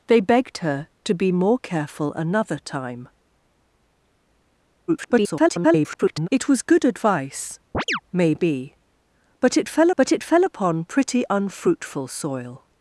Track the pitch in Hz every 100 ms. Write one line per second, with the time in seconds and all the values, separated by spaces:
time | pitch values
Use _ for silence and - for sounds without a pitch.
0 | - 233 196 240 254 - 160 139 156 _
1 | - 180 190 180 185 247 - 185 147 -
2 | 147 - 165 214 220 147 - 143 127 120
3 | 123 _ _ _ _ _ _ _ _ _
4 | _ _ _ _ _ _ _ _ - 165
5 | - 240 208 - 330 - 175 330 151 -
6 | 196 - 160 262 - 269 - 330 269 -
7 | 220 175 135 - - - _ - - -
8 | _ 180 165 151 170 135 135 _ _ _
9 | _ _ _ _ 254 220 - - 330 370
10 | 254 330 - 330 370 - 185 165 165 -
11 | 262 247 - 202 196 - 190 165 - 143
12 | 131 - 151 131 123 127 _ _